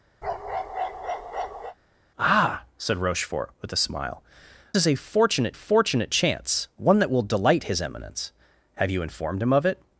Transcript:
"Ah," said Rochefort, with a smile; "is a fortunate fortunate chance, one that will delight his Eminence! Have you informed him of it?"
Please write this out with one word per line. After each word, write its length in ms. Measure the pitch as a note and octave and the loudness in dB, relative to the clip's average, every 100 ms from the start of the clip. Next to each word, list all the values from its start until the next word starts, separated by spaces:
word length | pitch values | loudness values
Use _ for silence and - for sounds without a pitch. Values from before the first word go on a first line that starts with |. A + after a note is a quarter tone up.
| _ _ - - - F#4+ - - F5+ - - - - - - - - - _ _ _ - | _ _ -8 -8 -6 -6 -6 -6 -6 -6 -8 -8 -8 -8 -8 -10 -14 -16 _ _ _ -2
"Ah," 460 | - G#3 D#3 - - _ | 2 4 2 -4 -14 _
said 200 | - F#2+ | -4 0
Rochefort, 520 | F2+ E2+ - D#2 - _ | 0 -2 -4 -6 -6 _
with 120 | - | -6
a 60 | - | -4
smile; 440 | - D#2+ C2 - _ - - - _ G3+ | -4 -4 -8 -10 _ -20 -20 -20 _ 0
"is 100 | E3 | 2
a 100 | C3+ | 0
fortunate 600 | - G#3+ A3+ - A2+ | 0 2 4 2 0
fortunate 600 | - - G#3+ A3 B2 F#2 | -2 2 4 4 0 0
chance, 560 | - E3 F#2+ - - - | 0 0 -2 -4 -4 -6
one 240 | - B2 G#3 | 0 4 4
that 120 | E3 | 4
will 120 | B2+ | 2
delight 420 | G#2 G#2+ A2+ E3+ | 2 2 4 2
his 160 | - F2 | 0 -4
Eminence! 520 | D#2 A1+ G#1 - - _ _ _ _ | -4 -8 -12 -12 -14 _ _ _ _
Have 160 | - F#2+ | -2 0
you 120 | F#2 | 0
informed 380 | E2 - D#2+ G2 | -2 -4 -4 0
him 120 | A#2+ | 2
of 120 | C#3 | 4
it?" 160 | E3+ F#3 _ | 2 -4 _